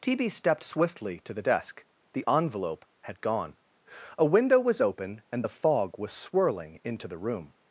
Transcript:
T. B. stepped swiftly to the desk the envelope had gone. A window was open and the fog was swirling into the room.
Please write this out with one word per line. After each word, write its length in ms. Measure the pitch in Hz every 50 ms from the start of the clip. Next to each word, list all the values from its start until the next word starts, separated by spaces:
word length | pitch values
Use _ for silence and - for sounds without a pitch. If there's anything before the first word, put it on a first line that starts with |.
T. 140 | - 254 262
B. 140 | - 254 214
stepped 340 | - - - 175 156 - -
swiftly 560 | - - 160 165 170 - - 107 101 90 87
to 120 | _ - 104
the 100 | 104
desk 420 | 101 135 113 87 - - - - _ _ _ _ _ _ -
the 100 | 131 - -
envelope 580 | 131 156 170 156 110 101 92 82 80 - - _ _ _ -
had 160 | - 101 _
gone. 380 | - 110 110 107 87 78 - _ _ _ _ _ _ - - - - - - -
A 60 | 160
window 360 | 151 165 214 254 262 262 254
was 200 | 247 247 220 -
open 420 | 113 101 95 - 95 92 104 113 _ _
and 120 | - 120
the 80 | 117 107
fog 480 | - - - 160 147 120 98 92 -
was 160 | - 104 104 -
swirling 680 | - - - - 190 190 156 107 90 80 78 82 - _
into 240 | 120 117 110 -
the 100 | 92 90
room. 380 | 82 95 117 120 92 78 69 _ _ _ _